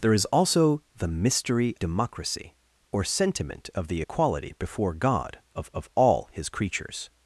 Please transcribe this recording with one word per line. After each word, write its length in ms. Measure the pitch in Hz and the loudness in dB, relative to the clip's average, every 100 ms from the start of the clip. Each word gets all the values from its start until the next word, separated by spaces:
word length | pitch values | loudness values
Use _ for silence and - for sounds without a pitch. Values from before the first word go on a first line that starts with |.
There 120 | 113 | 4
is 120 | 107 | 4
also 560 | - 147 185 170 160 147 _ | 4 2 4 4 4 2 _
the 120 | - 87 | -6 -4
mystery 680 | 82 107 - - 120 120 - | 0 2 0 0 0 0 -2
democracy, 760 | 85 87 117 - - - - _ _ _ _ | -2 0 -2 -4 -8 -8 -10 _ _ _ _
or 120 | 104 | -2
sentiment 680 | 92 - 196 - 76 - - | -2 2 0 0 -6 -8 -8
of 140 | - 82 | -8 -4
the 120 | 85 | -4
equality 560 | 78 - 156 76 87 - | -4 0 0 0 -6 -8
before 340 | 87 - 98 | -8 -2 -2
God 460 | 80 131 107 57 - _ - | 0 0 0 -2 -14 _ -12
of 140 | - | -8
of 140 | - - | -10 -4
all 360 | - 127 67 - | 4 4 4 -2
his 160 | - - | -10 -8
creatures. 640 | - 101 - - - - _ | -4 -4 -4 -8 -12 -14 _